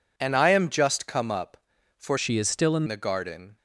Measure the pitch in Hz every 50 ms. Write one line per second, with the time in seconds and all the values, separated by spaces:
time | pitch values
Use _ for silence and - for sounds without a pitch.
0 | _ _ _ _ 131 135 135 131 151 175 196 196 185 151 - - 143 139 - -
1 | - - - 135 117 113 104 92 85 _ - _ _ _ _ _ _ _ _ _
2 | - - 139 131 - - 117 107 107 - - - 165 160 156 160 156 127 107 101
3 | - 104 95 95 90 90 82 85 90 101 107 _